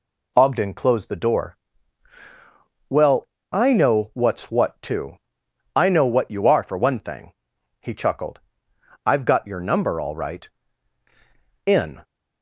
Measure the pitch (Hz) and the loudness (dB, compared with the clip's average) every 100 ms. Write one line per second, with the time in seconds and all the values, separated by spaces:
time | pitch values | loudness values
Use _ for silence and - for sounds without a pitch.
0 | _ _ _ - 135 117 101 95 127 117 | _ _ _ 2 2 0 -6 -2 0 0
1 | - 90 113 107 90 _ _ _ _ _ | -4 -4 -2 -2 -4 _ _ _ _ _
2 | _ - - - - _ _ _ _ 139 | _ -20 -20 -20 -20 _ _ _ _ 2
3 | 147 127 _ _ _ 190 262 233 135 107 | 4 2 _ _ _ 0 2 4 4 2
4 | 107 - 117 - - 117 107 _ - 104 | -2 -2 -2 -2 -4 0 0 _ -8 -8
5 | 69 - _ _ _ _ _ - 180 175 | -8 -16 _ _ _ _ _ 0 2 2
6 | 131 120 - 101 107 143 - 92 123 127 | 2 0 -2 0 2 2 0 -2 -2 -2
7 | - 64 - _ _ _ _ _ - 110 | -8 -12 -16 _ _ _ _ _ -12 -4
8 | 104 - 78 - _ _ _ _ _ _ | -4 -2 -10 -12 _ _ _ _ _ _
9 | - 143 127 127 101 92 90 180 139 82 | -2 0 2 0 0 -8 -2 -2 -2 -4
10 | 73 76 76 87 - _ _ _ _ _ | -6 -6 -8 -8 -16 _ _ _ _ _
11 | _ _ _ _ _ _ - 185 80 65 | _ _ _ _ _ _ 0 0 0 -12
12 | _ _ _ _ | _ _ _ _